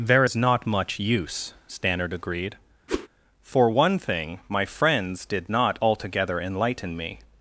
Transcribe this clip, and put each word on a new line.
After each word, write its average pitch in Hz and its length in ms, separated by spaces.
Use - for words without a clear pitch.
"There 127 220
is 123 140
not 123 320
much 101 320
use," 104 540
Stannard 90 480
agreed. 90 440
"For 123 300
one 160 300
thing, 85 480
my 98 180
friends 104 600
did 90 220
not 110 340
altogether 95 580
enlighten 95 560
me." 85 240